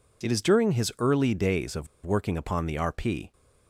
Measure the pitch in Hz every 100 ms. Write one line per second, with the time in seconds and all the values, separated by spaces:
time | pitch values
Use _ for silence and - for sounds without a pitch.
0 | _ _ 117 113 - 214 220 123 110 -
1 | 123 143 135 95 95 90 60 - 76 _
2 | 82 101 - 85 - 87 82 76 82 -
3 | 117 76 - _ _ _